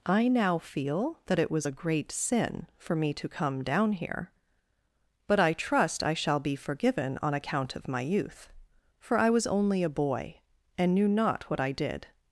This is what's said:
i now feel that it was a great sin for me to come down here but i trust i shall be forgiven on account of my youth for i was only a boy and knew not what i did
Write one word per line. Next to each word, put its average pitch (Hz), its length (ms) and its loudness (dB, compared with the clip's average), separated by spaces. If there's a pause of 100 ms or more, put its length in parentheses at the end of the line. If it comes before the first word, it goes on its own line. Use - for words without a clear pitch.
i 214 220 4
now 214 300 4
feel 165 680 -2
that 185 140 2
it - 120 2
was 156 160 0
a 143 60 0
great 156 400 -2
sin - 560 -2 (100)
for - 180 -4
me 156 180 0
to - 140 -8
come 135 360 -4
down 208 300 2
here - 380 -6 (920)
but 202 140 4
i 165 140 4
trust - 500 0
i 156 100 0
shall 147 260 0
be 143 160 -2
forgiven 143 680 -2
on 147 120 0
account 139 420 -4
of - 120 -10
my 127 140 -4
youth 170 480 -4 (500)
for - 180 -2
i 226 120 4
was 233 180 2
only 196 360 2
a 160 60 0
boy 143 500 -2 (380)
and 180 160 4
knew 208 140 4
not 208 420 0
what - 100 -2
i 135 120 -2
did 131 360 -4 (240)